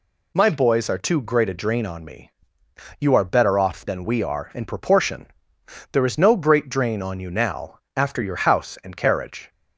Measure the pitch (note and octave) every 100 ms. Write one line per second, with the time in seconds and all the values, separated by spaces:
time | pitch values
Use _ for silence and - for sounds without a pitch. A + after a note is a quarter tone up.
0 | _ _ _ E3+ G#3+ D3 B2 A#2 - F#2+
1 | - E3 A2 A#2+ G#2 F2 G#2+ A#2+ G#2 E2+
2 | D#2+ B1+ - _ _ _ _ _ - -
3 | C#3+ B2 F#2 B2 G#2+ G2 F#2+ - - F#2
4 | F2+ A#2+ D#2+ D2 - - A#2 G#2+ - G3
5 | - - - _ _ _ - - - C#3
6 | B2+ - G3 A3+ D3 D3+ D3 C3 A#2+ G#2+
7 | F#2+ F#2+ F#2 F#2 A2+ C#2+ D2+ - _ -
8 | C#3 - G2+ F2 E3 F#2+ - - F#2 F2+
9 | C3+ E2 A#1+ - - _ _